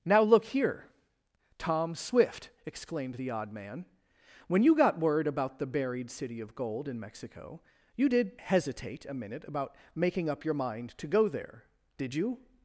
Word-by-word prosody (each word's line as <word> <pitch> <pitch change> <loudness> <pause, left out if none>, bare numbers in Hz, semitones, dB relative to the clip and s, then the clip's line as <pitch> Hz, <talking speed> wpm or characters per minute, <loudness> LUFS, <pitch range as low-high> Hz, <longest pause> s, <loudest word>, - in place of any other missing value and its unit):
"Now 205 +5 +7
look 220 0 +7
here, 265 +5 -1 0.7
Tom 165 0 -1
Swift!" 235 +8 +2 0.2
exclaimed 135 -6 -7
the 130 +1 -6
odd 110 -2 -5
man. 105 - -11 0.6
"When 185 +5 +4
you 320 +3 +9
got 280 - +5
word 160 -1 +2
about 135 -2 -2
the 145 - -3
buried 125 -3 -3
city 130 -3 -8
of 110 0 -11
gold 115 +6 -5
in 125 -4 -6
Mexico 115 +8 -14 0.4
you 275 +4 +4
did 245 -6 +2
hesitate 150 - -1
a 140 - -8
minute 130 - -8
about 140 -3 -5 0.2
making 175 0 0
up 145 +1 -4
your 155 - +1
mind 120 -4 -4
to 160 - -8
go 215 +7 +5
there; - - -8 0.3
did 135 -3 -6
you?" 230 +10 -2
150 Hz, 170 wpm, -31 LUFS, 130-195 Hz, 0.7 s, you